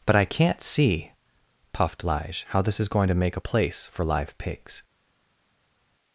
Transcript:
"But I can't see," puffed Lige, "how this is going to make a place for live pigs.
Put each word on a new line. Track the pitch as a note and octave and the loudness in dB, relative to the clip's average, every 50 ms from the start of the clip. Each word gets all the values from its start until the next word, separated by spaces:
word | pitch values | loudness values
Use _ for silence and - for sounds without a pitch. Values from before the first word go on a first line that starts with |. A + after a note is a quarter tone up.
| _ | _
"But | - G#2 | 4 4
I | G#2 G2 | 4 4
can't | - - - D#3+ F3 - - | 2 2 2 2 2 2 0
see," | - - - - D3+ A#2+ F2+ E2 - - _ _ _ _ _ _ _ _ _ _ _ _ - | 0 0 2 4 4 2 2 0 -4 -12 _ _ _ _ _ _ _ _ _ _ _ _ -2
puffed | - F2+ E2 - - - | -2 -2 -2 -2 -4 -2
Lige, | F2 D#2 D2 D#2 F2 E2+ - - - | -2 -2 -2 -4 -8 -10 -12 -10 -2
"how | - G2 | -2 0
this | F#2+ G#2+ - - | 0 0 0 0
is | G#2+ | -2
going | G2+ - G#2+ G2 | 0 2 2 2
to | F#2 F2+ | 4 2
make | F2+ F2+ F2+ - | 2 2 0 -2
a | F#2+ | -4
place | _ - - A2+ F#2 - - - - - | _ -2 0 0 0 0 0 -4 -4 -4
for | - - F2 | -4 -4 -2
live | D#2+ D#2 D2 D2 - - | 0 0 -2 -2 -6 -10
pigs. | _ - F#2 - - _ - - - - _ _ _ _ _ _ _ _ _ _ _ _ _ _ _ _ _ _ _ _ _ _ _ _ _ | _ -8 -8 -8 -10 _ -12 -12 -12 -12 _ _ _ _ _ _ _ _ _ _ _ _ _ _ _ _ _ _ _ _ _ _ _ _ _